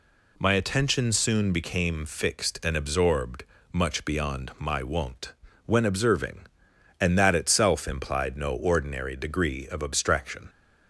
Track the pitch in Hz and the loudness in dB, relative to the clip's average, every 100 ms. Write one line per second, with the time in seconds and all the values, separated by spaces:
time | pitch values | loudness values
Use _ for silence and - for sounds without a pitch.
0 | _ _ _ _ 95 98 - 135 139 - | _ _ _ _ 2 2 2 0 2 2
1 | 120 110 - 110 101 85 - 92 87 80 | 2 2 2 2 2 0 -2 -2 -2 -2
2 | 76 - 98 - - - 82 78 71 82 | -6 -2 -4 -2 -6 -4 -2 -2 0 4
3 | 87 73 62 62 - - _ 87 82 - | 4 4 -2 -10 -18 -20 _ -2 -2 -2
4 | - 76 73 67 64 - 76 71 64 82 | -4 -2 -2 -4 -10 -8 -4 -4 -2 -4
5 | 65 65 - - - _ - 117 113 95 | -4 -8 -16 -16 -20 _ 0 2 2 2
6 | 117 90 - - - _ _ _ _ _ | 2 2 0 -10 -20 _ _ _ _ _
7 | 92 90 98 85 71 - 104 - - 67 | 2 6 6 4 2 4 4 2 -2 -8
8 | - 67 69 65 71 62 87 85 71 65 | -4 -4 -4 -4 -4 -2 2 2 0 -8
9 | 65 65 76 82 80 65 69 82 73 - | -8 -8 -6 0 0 -2 -8 -6 -4 -2
10 | - 80 - - - _ _ _ | 0 0 -2 -14 -16 _ _ _